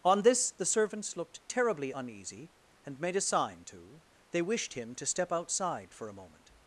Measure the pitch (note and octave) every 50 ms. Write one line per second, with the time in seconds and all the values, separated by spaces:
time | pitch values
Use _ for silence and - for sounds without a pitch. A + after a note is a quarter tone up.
0 | - F3+ G3 G3+ G3+ A#3 B3+ A#3+ - - - - F#3 - - A3+ G#3+ G3+ - G#3+
1 | G3+ - - F3 E3 - - - _ - - B3+ B3 A#3 G3+ D3 C#3 C3 C3 C#3
2 | B2+ B2 A2 G2+ F#2 - G2+ G2+ D3+ E3 _ _ _ _ _ _ _ C#3+ C#3 C3
3 | E3 F3+ F3+ G3 F#3 - G3+ E3+ C3+ A2 F#2 E2+ E2+ - - F2 E2+ F#2 C3+ D#3+
4 | _ _ _ - _ _ - F3 E3+ F3+ A#3 - - - - C3 A#2 A2+ B2 -
5 | C#3 - - - F3+ - F3 E3+ E3+ - - - G3 F3 D3 A2+ G2 - - -
6 | A#2 G#2+ G2+ G2 F#2 F2 D#2+ - - - - - _